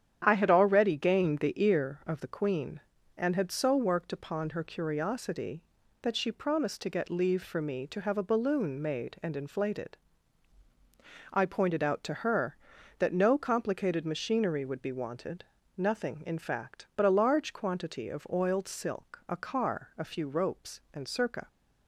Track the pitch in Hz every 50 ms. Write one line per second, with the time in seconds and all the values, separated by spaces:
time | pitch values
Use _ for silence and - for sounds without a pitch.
0 | _ _ _ _ - 208 214 196 202 175 175 180 202 202 196 202 214 208 156 143
1 | - 180 185 190 185 160 147 143 151 147 - - 202 208 190 151 135 135 143 -
2 | - - 165 - - - - - 202 202 190 160 131 156 156 147 _ _ _ _
3 | _ _ _ - 180 180 180 190 190 185 - - - 262 277 277 247 185 175 175
4 | - - 170 - - - 170 156 160 156 151 170 160 - - - 165 156 151 147
5 | 156 185 247 247 - - 170 - 113 - - 165 _ _ _ _ _ _ _ _
6 | - 240 226 - - 233 214 - - 294 302 320 277 196 - - - 190 - 180
7 | - - 170 175 185 185 180 185 - - - 170 151 147 131 127 131 147 - 208
8 | 180 208 196 208 196 - 226 220 233 277 302 285 214 147 131 139 151 151 143 120
9 | 120 131 - - - 165 147 139 139 139 - 196 202 208 202 - - - - _
10 | _ _ _ _ _ _ _ _ _ _ _ - _ _ _ _ _ _ _ _
11 | - - - - - - - 196 190 185 - - 190 180 165 160 151 147 143 -
12 | - - 147 - - 233 233 170 127 131 - _ _ - - - - - - _
13 | 180 - - 180 196 220 269 294 - - 233 240 - 214 190 - 208 185 165 170
14 | 151 160 156 - - - 220 226 220 180 156 143 139 131 135 131 - 135 127 127
15 | 123 117 120 123 - - 165 180 - _ _ _ _ _ _ - 180 202 214 208
16 | - 143 - 151 - - 165 160 - - 139 117 - - - - - _ _ -
17 | 202 202 190 202 214 247 285 311 - - _ - - 190 180 180 - 160 - -
18 | 113 - - 147 - - 175 180 185 180 185 196 190 - - - - 165 - -
19 | - _ - - _ - 175 - - - - 262 233 151 107 - - - _ -
20 | 156 - - - 156 139 135 160 190 170 - _ _ - - - _ _ - 147
21 | 131 - - - 247 240 - - - - _ _ _ _ _ _ _